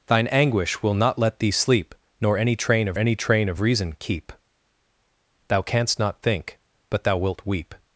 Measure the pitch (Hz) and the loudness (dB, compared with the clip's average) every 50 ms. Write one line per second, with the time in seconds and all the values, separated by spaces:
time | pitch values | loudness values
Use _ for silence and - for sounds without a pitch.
0 | _ - 117 113 113 - - 135 147 143 117 98 87 - - - - 104 101 101 | _ 2 2 2 2 2 2 2 2 2 2 0 0 -2 -4 -2 -2 0 2 2
1 | 113 123 - - 113 113 - _ 113 104 - - - - 127 107 82 _ - _ | 2 2 2 0 -2 -2 0 _ -2 0 0 0 2 2 2 2 0 _ -18 _
2 | _ _ _ _ 113 104 104 95 113 120 117 107 - - 117 113 110 98 87 98 | _ _ _ _ 0 0 0 2 0 0 -2 -2 0 0 0 2 0 -2 -2 0
3 | 110 120 113 - - - 113 107 107 98 87 85 104 117 123 107 92 82 78 _ | 0 0 0 0 0 2 2 2 2 0 -2 0 0 0 0 0 -2 -4 -6 _
4 | - - 95 80 _ - - _ _ _ _ _ _ _ _ _ _ _ _ _ | -6 -6 -6 -6 _ -14 -20 _ _ _ _ _ _ _ _ _ _ _ _ _
5 | _ _ _ _ _ _ _ _ _ _ 104 98 95 - - 120 117 - - - | _ _ _ _ _ _ _ _ _ _ 0 0 0 0 -2 0 0 0 -2 -2
6 | 107 101 - _ - 117 107 85 - - - _ _ _ _ _ _ _ - 101 | -2 -4 -4 _ -2 -2 -2 -2 -6 -12 -18 _ _ _ _ _ _ _ -6 -2
7 | _ 104 98 90 92 95 90 - - 98 98 87 76 _ - - _ _ _ | _ 0 0 0 0 -2 -4 -4 -4 -4 -4 -4 -4 _ -18 -20 _ _ _